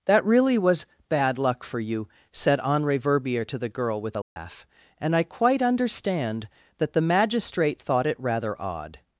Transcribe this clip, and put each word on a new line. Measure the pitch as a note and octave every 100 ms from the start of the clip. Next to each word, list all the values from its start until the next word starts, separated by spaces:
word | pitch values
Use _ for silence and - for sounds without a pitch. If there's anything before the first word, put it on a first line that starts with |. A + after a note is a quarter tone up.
"That | - G3+
really | G3+ A#3+ C4 A#3+
was | F3+ F3 - _ _
bad | D3+ C3 B2+
luck | C3+ B2
for | - A#2+
you," | A2 A2 G#2+ _ _
said | - D3+ C#3
Henri | C3+ D3 D3 C#3
Verbier | C#3 C#3+ C3 A#2+
to | A2 B2
the | A#2
girl | A#2 A#2+ G#2+
with | G#2+
a | G#2
laugh, | - - E2+ - - _ _ _
"and | D#3 E3
I |
quite | E3 - A#3+ C4+
understand | B3 B3 B3 - G3+ F3+ A#2 A2 G#2+ _ _ _
that | D3+
the | E3
magistrate | D#3+ F3+ G#3+ A#3 - - D3+ -
thought | - B2+ D3
it | -
rather | B2+ A2+ G#2+ G#2
odd." | G2 E2 D#2 D#2 _